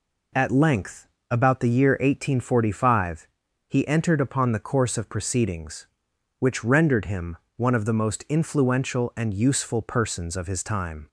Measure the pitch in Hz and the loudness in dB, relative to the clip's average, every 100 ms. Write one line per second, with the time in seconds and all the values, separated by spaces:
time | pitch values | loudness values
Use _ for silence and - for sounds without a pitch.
0 | _ _ _ 127 131 127 160 117 82 - | _ _ _ -2 0 4 4 2 -4 -16
1 | _ _ _ 120 131 131 123 120 135 - | _ _ _ 2 2 4 2 4 4 4
2 | 135 139 - 131 - 123 110 98 127 113 | 2 0 -2 -2 2 2 2 0 2 2
3 | 90 80 _ _ _ _ _ 135 - 160 | 0 -6 _ _ _ _ _ -2 2 0
4 | 160 156 135 135 123 110 - 139 123 - | 2 0 0 0 0 -2 -2 -2 0 -2
5 | 101 107 - 127 107 85 78 - - _ | -6 -6 -2 0 0 -2 -10 -16 -20 _
6 | _ _ _ _ 131 - 110 143 165 120 | _ _ _ _ -2 0 2 4 4 2
7 | 85 98 85 82 _ - 123 123 107 113 | 0 -6 -6 -10 _ -4 0 0 0 0
8 | 110 - - 151 160 151 127 127 131 127 | -2 -4 -2 -2 0 0 2 0 -2 -4
9 | 120 - 113 98 127 135 - 117 - 123 | -4 -4 -4 2 2 2 -2 -6 -2 -2
10 | 110 - 85 92 87 92 - 104 87 78 | -2 -4 -6 -6 -6 -8 -4 -4 -4 -10
11 | 76 | -14